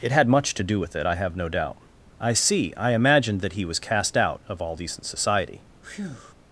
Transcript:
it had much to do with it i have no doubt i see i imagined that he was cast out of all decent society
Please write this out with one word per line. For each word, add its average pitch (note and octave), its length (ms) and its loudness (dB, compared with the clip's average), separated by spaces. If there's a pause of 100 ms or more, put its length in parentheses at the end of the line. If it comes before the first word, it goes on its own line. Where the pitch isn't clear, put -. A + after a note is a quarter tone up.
it A#2+ 100 -4
had C#3+ 160 6
much C#3 280 4
to G#2 80 -2
do G2+ 160 0
with E2 160 -4
it D2+ 100 -2
i F2 80 2
have F2 220 -2
no F2+ 120 -4
doubt D#2+ 300 -4 (420)
i A#2 140 0
see B2+ 420 0
i A#2+ 180 0
imagined A#2 480 4
that F#2 120 -4
he G2+ 120 -4
was E2 120 -4
cast - 400 0
out F#2 300 2
of F#2+ 120 -8
all E2 160 -4
decent D#2+ 320 -10
society - 600 -2 (880)